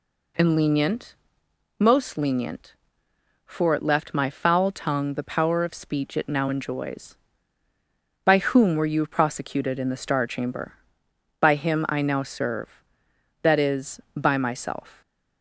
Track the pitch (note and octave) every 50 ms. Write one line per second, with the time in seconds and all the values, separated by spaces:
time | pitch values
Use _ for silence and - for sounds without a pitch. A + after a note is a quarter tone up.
0 | _ _ _ _ _ _ _ - E3+ E3+ D#3+ D#3 D#3 D3+ D3+ D3 D3 D#3+ G#3+ B3
1 | - - _ _ _ _ _ _ _ _ _ _ _ _ _ _ G3+ A3+ B3 C#4+
2 | B3+ - - D#3 D3 C#3 C3 B2 A#2 - - - - - _ _ _ _ _ _
3 | _ _ _ _ _ _ _ _ _ _ - - E3+ E3+ D3+ - - D3+ D3 D3+
4 | - - - D3 C#3 C3+ - - - E3+ E3+ F3+ F#3+ G3 G3 - - - C#3+ C#3+
5 | C#3+ C#3+ C#3 D3 D3 - - E3 D#3+ E3 E3+ E3+ E3+ E3+ - - - _ D3+ C#3+
6 | C3+ - - D#3 - - D3 C#3 C#3 C3+ C3+ C#3 - - B2+ C3 - - - -
7 | - - - _ _ _ _ _ _ _ _ _ _ _ _ _ _ _ _ _
8 | _ _ _ _ _ F#3+ F#3+ G3 - - - B3+ A3+ F#3 D#3+ D#3 D#3 D#3 D3+ D#3
9 | D#3 D3+ - - D#3+ D3+ - - C#3 - - C#3+ C3 C3+ C3 C3 B2+ B2+ B2+ B2+
10 | - - C#3 C3 A#2+ A#2 - - B2 B2+ B2 - - - - _ _ _ _ _
11 | _ _ _ _ _ _ _ _ - D#3 D3 D3 C#3+ E3 D#3 D#3 D#3+ - D3 D3
12 | C#3+ C#3+ C#3 C#3 C3+ - - - B2+ A#2+ A#2 G#2+ A2+ _ - _ _ _ _ _
13 | _ _ _ _ _ _ _ _ - D#3+ D#3 D3 D3 C#3 C#3 C3+ C3 - - -
14 | _ _ _ D3 C3+ D3 C#3 C3+ C3 A#2+ B2 - - - - - - - - _
15 | _ _ _ _ _ _ _ _